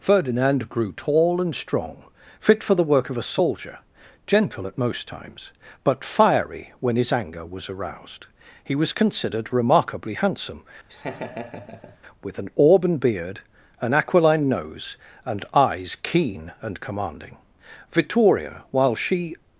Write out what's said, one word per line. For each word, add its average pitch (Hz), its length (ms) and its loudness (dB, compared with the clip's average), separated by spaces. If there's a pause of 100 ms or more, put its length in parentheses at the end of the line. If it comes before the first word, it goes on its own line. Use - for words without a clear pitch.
Ferdinand 135 640 2
grew 117 260 -2
tall 170 460 2
and 175 160 -2
strong, - 500 -4 (340)
fit 220 240 4
for 208 100 2
the 170 160 2
work 139 220 2
of 120 80 -4
a 110 40 -6
soldier, - 540 -2 (480)
gentle 190 420 2
at 95 120 -10
most 120 320 -4
times, - 420 -16 (320)
but 131 220 2
fiery 123 760 2
when 120 160 0
his 120 160 0
anger 85 340 -4
was 92 240 -10
aroused. 92 580 -12 (360)
He 139 140 -4
was 151 160 0
considered 113 580 -2
remarkably 120 640 2
handsome, - 500 -4 (1600)
with 95 160 -8
an 98 180 -8
auburn 170 400 6
beard, 101 440 -2 (420)
an 120 100 0
aquiline 156 560 4
nose, 85 480 -4 (300)
and 107 260 -6
eyes 92 420 2
keen 95 680 -2
and 101 180 -8
commanding. 101 560 -8 (540)
Vittoria, 127 800 0
while 131 240 2
she 175 420 -4 (240)